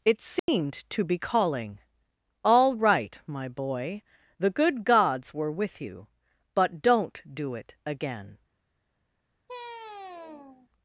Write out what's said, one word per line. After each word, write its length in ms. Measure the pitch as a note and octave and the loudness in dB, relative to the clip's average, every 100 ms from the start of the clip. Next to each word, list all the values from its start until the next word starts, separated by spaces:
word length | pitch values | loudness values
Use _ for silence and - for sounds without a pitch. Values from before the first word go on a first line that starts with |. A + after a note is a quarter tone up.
It 160 | A3 A3+ | 2 0
seemed 640 | - - - A#3+ C#3+ - - | -2 -4 0 0 0 -6 -6
to 140 | - | -4
be 160 | E3+ F3 | 0 -2
calling: 580 | - A#3 F3+ C3+ A2 G2+ _ _ _ _ _ _ | 0 0 2 -2 -6 -12 _ _ _ _ _ _
"All 320 | G#3 A#3+ C4 | 4 6 6
right, 460 | A#3 G#3+ E3 G#2 - - | 4 4 4 0 -12 -10
my 200 | C#3+ C3 | -8 -6
boy! 540 | B2 C3+ B2+ C3+ G#3 _ _ _ _ | -6 -4 -4 -6 -8 _ _ _ _
the 100 | F#3+ | -2
good 360 | F#3+ D#4+ C4 | 2 2 2
gods 480 | G3+ A#3 F3+ C3 - | 4 6 6 0 -6
were 180 | D3+ D3+ | -4 -4
with 300 | D#3+ G#3 - | -2 -6 -6
you, 260 | G#2+ F#2+ - _ _ _ _ | -12 -12 -18 _ _ _ _
but 260 | - F#3 E3 | 2 2 2
don't 400 | A#3+ A#3 F3 - | 4 4 2 -8
do 280 | D3 C#3 C#3+ | -12 -8 -6
it 220 | A#2 - _ | -6 -10 _
again!" 520 | D3 C#3+ C#3+ A2+ G2 G#2 _ _ _ _ _ _ _ _ _ _ _ B4 A#4+ A#4 A4 G#4 F#4+ F4 E4 D4 C#4 C4 B3+ _ | -8 -6 -6 -8 -12 -18 _ _ _ _ _ _ _ _ _ _ _ -14 -12 -12 -12 -12 -14 -14 -16 -18 -20 -20 _ _